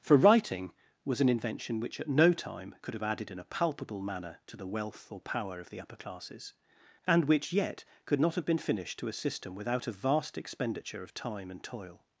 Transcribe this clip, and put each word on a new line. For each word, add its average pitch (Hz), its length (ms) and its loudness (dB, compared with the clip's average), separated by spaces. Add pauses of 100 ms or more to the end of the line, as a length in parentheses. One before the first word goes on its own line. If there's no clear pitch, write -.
For 151 160 8
writing 135 560 6 (320)
was 131 160 0
an 131 80 8
invention 117 500 0
which - 200 -6
at - 100 -6
no 156 240 6
time 95 480 -8
could - 140 -8
have 107 80 -4
added 107 260 -4
in 95 100 -8
a 87 40 -12
palpable 143 580 -2
manner 92 460 -6
to - 100 -16
the 95 100 -8
wealth 107 440 -6
or 101 80 -10
power 98 400 -6
of 87 100 -14
the 101 100 -10
upper - 160 -14
classes, - 580 -14 (520)
and 170 200 4
which 151 280 2
yet 175 320 -2 (200)
could 139 140 2
not 160 160 4
have 170 100 -2
been 165 120 4
finished 110 420 -2
to 127 80 -4
a 107 60 -4
system - 420 -6
without 117 320 -2
a 123 40 -4
vast 135 460 0
expenditure 104 680 -6
of 90 100 -14
time 101 380 -8
and 90 120 -12
toil. 92 380 -12 (180)